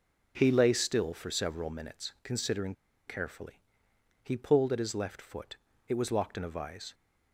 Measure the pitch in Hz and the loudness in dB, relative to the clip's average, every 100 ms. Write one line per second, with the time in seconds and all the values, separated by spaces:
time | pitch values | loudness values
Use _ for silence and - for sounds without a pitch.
0 | _ _ _ - 131 127 120 120 - 123 | _ _ _ 2 6 8 6 6 2 0
1 | 82 85 90 - 90 80 80 80 78 - | -2 -6 -6 -2 -2 -4 -6 -6 -10 -12
2 | - - - 123 - 101 95 98 _ _ | -14 -12 -6 -4 -2 -2 -4 -8 _ _
3 | - - 85 - 82 _ _ _ _ _ | -14 -8 -8 -8 -16 _ _ _ _ _
4 | _ _ - 127 - 147 131 120 113 101 | _ _ -6 -6 4 6 6 0 -2 -2
5 | 98 - - 71 - - _ _ _ 123 | -4 -6 -12 -12 -12 -18 _ _ _ -2
6 | 120 110 98 - 87 80 76 87 - - | 2 0 0 -4 -6 -6 -8 -10 -16 -18
7 | _ _ _ | _ _ _